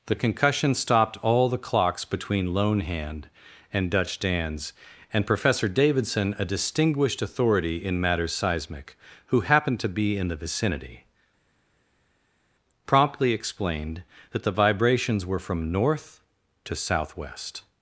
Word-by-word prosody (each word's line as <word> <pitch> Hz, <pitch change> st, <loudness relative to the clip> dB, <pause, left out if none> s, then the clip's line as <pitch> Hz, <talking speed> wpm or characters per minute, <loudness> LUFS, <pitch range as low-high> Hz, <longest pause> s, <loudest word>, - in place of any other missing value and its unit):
The 110 Hz, -, +1 dB
concussion 140 Hz, +6 st, +2 dB
stopped 115 Hz, -4 st, +3 dB
all 120 Hz, +3 st, +3 dB
the 125 Hz, 0 st, -2 dB
clocks -, -, 0 dB
between 95 Hz, -3 st, -3 dB
Lone 105 Hz, +2 st, +2 dB
Hand 75 Hz, -5 st, -7 dB, 0.4 s
and 95 Hz, -3 st, -1 dB
Dutch 95 Hz, -3 st, 0 dB
Dan's, 80 Hz, -5 st, -3 dB, 0.4 s
and 105 Hz, -1 st, +1 dB
Professor 110 Hz, +2 st, +2 dB
Davidson, 110 Hz, -4 st, +1 dB
a 100 Hz, -, -1 dB
distinguished 140 Hz, -, +1 dB
authority 100 Hz, -7 st, 0 dB
in 90 Hz, -2 st, -2 dB
matters 85 Hz, -2 st, 0 dB
seismic, -, -, -4 dB, 0.3 s
who 125 Hz, -, +3 dB
happened 150 Hz, -5 st, +3 dB
to 110 Hz, -, -1 dB
be 105 Hz, +2 st, -1 dB
in 90 Hz, -2 st, -2 dB
the 85 Hz, -, -4 dB
vicinity, 65 Hz, -6 st, -4 dB, 1.8 s
promptly 135 Hz, -2 st, +4 dB
explained 85 Hz, -6 st, -5 dB, 0.3 s
that -, -, -5 dB
the -, -, 0 dB
vibrations 110 Hz, 0 st, +3 dB
were 95 Hz, 0 st, -3 dB
from 85 Hz, -3 st, -4 dB
north 145 Hz, -, -1 dB, 0.4 s
to -, -, -6 dB
southwest. -, -, -5 dB
105 Hz, 130 wpm, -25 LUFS, 90-125 Hz, 1.8 s, promptly